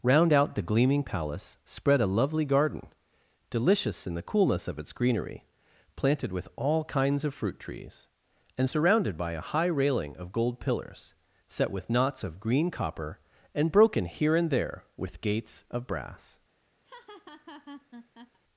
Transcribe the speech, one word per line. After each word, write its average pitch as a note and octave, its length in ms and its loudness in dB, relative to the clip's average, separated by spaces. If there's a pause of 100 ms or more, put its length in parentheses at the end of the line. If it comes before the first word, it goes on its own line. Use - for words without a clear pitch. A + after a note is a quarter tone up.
Round D3+ 300 6
out C#3+ 220 4
the G2 80 -2
gleaming B2+ 400 4
palace D#2+ 600 -4
spread - 380 2
a G#2+ 60 4
lovely C#3+ 380 2
garden, C#3 420 0 (640)
delicious A#2+ 560 2
in F2 80 -4
the E2+ 80 -4
coolness D#3 440 2
of D2+ 120 -6
its D2+ 140 -8
greenery, A#2+ 520 0 (500)
planted C3+ 360 0
with F2+ 240 -4
all D3+ 300 0
kinds C#3 380 0
of D3 120 -4
fruit - 240 -4
trees, - 480 -12 (500)
and C3 100 2
surrounded D#3 520 2
by E2+ 160 -2
a D#2+ 80 -4
high E3 260 -2
railing C3+ 500 0
of F2+ 160 -10
gold A#2+ 280 -2
pillars, - 540 -4 (340)
set - 240 -2
with F#2+ 160 -6
knots B2+ 340 0
of F2 160 -6
green C#3 320 0
copper D#2+ 480 -6 (340)
and D#3 200 0
broken G3+ 320 6
here D3+ 320 0
and E3+ 140 0
there G2 340 -2 (120)
with F2+ 240 -6
gates - 480 -4
of A#2+ 160 -6
brass. - 540 -8 (2250)